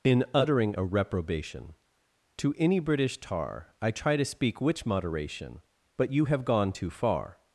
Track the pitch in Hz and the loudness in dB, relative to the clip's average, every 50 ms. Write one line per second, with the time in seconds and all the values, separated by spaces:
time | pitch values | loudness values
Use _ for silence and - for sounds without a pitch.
0 | _ 131 127 123 127 - - 143 135 151 147 123 110 104 - - 95 90 92 101 | _ 6 6 6 4 4 2 2 4 4 4 4 4 2 0 -2 -2 0 2 0
1 | 98 - - 90 80 80 85 78 76 - - 69 57 80 80 _ _ _ _ _ | 0 2 -2 -4 -2 -2 -4 -4 -4 -8 -12 -14 -14 -16 -18 _ _ _ _ _
2 | _ _ _ _ _ _ _ - - 143 151 - 160 170 190 185 151 156 151 139 | _ _ _ _ _ _ _ -2 -2 -2 0 2 2 4 4 2 2 0 0 2
3 | 135 123 - - - - 98 85 73 55 50 62 - - _ _ 104 113 110 - | 0 -2 -2 -6 -8 -6 -4 -4 -4 -4 -8 -12 -14 -18 _ _ -2 -2 -2 0
4 | - 151 147 147 139 - - _ 135 120 - - 123 151 160 - - 117 101 95 | 0 0 2 2 0 -2 -2 _ 0 0 0 0 0 0 0 0 -2 -2 -2 0
5 | 90 85 80 78 76 73 - - - 64 58 78 _ _ _ _ _ _ _ - | 0 -2 -4 -4 -4 -6 -8 -12 -12 -12 -14 -18 _ _ _ _ _ _ _ -2
6 | 131 123 135 143 156 135 151 135 123 131 117 107 101 95 92 - 98 85 - - | -2 0 2 0 2 2 0 -2 0 0 2 2 2 0 0 -2 -6 -6 -4 -2
7 | - 113 92 69 50 - - _ _ _ | 0 0 0 0 -4 -8 -14 _ _ _